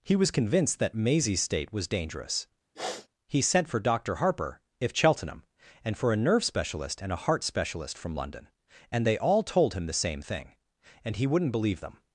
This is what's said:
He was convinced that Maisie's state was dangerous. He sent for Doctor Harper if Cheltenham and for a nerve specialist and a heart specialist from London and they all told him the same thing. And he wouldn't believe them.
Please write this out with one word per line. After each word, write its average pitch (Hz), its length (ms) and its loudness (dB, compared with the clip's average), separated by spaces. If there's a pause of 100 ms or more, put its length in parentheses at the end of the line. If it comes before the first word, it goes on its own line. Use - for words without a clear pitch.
He 196 120 4
was 190 160 4
convinced 123 480 2
that 110 160 -2
Maisie's 113 460 2
state 78 300 -2
was 101 160 -4
dangerous. 80 600 -4 (800)
He 143 140 0
sent 175 280 2
for 113 100 -2
Doctor 110 380 0
Harper 80 440 -2 (200)
if 123 140 -2
Cheltenham - 500 2 (380)
and 110 140 -2
for 117 160 2
a 107 40 4
nerve 165 280 4
specialist - 560 -4
and 95 100 -6
a 87 120 -4
heart - 200 0
specialist - 540 -4
from 80 200 -6
London 69 340 -8 (440)
and 117 140 0
they 110 120 4
all 190 240 2
told 160 320 2
him 87 120 -2
the 80 60 -4
same 76 300 -4
thing. 76 320 -10 (500)
And 110 120 -4
he 123 100 0
wouldn't 151 260 0
believe 107 280 0
them. - 200 -12 (140)